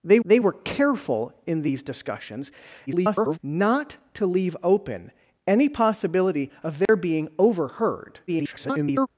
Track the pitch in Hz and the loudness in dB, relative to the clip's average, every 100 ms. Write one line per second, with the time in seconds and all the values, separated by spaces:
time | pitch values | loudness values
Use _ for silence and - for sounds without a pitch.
0 | 165 220 190 233 208 - - - 285 254 | 6 4 6 4 4 -2 -8 0 0 0
1 | - 113 120 _ - 160 147 131 139 120 | -2 -2 -4 _ -6 -2 -2 -4 -6 -12
2 | - 104 - 110 143 - - - - 175 | -10 -10 -10 -12 -14 -18 -20 -16 -4 0
3 | 185 208 220 160 143 160 208 262 294 - | 0 0 -2 -2 -4 0 0 0 -4 -16
4 | _ - 196 185 180 160 175 202 196 98 | _ -4 0 0 0 -2 2 2 0 -12
5 | 87 _ _ _ - 208 285 294 220 214 | -12 _ _ _ 2 4 2 2 0 2
6 | 180 185 190 151 135 - 165 147 196 214 | -2 0 0 0 -4 -6 -10 -2 2 2
7 | 170 160 156 - 214 185 135 - 220 92 | 2 -2 -2 2 2 2 -4 -2 -4 -4
8 | - - - 165 147 - - 269 147 - | -12 -16 -6 -4 -4 -8 -6 -2 0 0
9 | 269 | 0